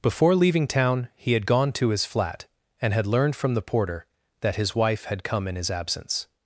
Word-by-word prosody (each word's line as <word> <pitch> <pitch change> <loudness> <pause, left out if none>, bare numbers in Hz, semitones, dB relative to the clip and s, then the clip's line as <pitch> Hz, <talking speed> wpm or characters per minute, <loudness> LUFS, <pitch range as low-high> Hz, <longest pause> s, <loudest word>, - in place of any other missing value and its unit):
Before 165 +3 +4
leaving 180 -4 +4
town 125 -2 +1
he 125 -1 0
had 110 -3 +1
gone 130 +5 +3
to 120 - +1
his 105 -4 +1
flat - - -4 0.3
and 110 - +1
had 110 0 +1
learned 130 +7 +2
from 135 0 -1
the 110 - 0
porter 90 -3 -3 0.3
that - - 0
his 105 0 -1
wife 110 -2 +1
had 100 -2 -6
come 105 -4 -3
in 95 - -5
his 90 -1 -2
absence. 85 -1 -3
115 Hz, 215 wpm, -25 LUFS, 100-130 Hz, 0.3 s, Before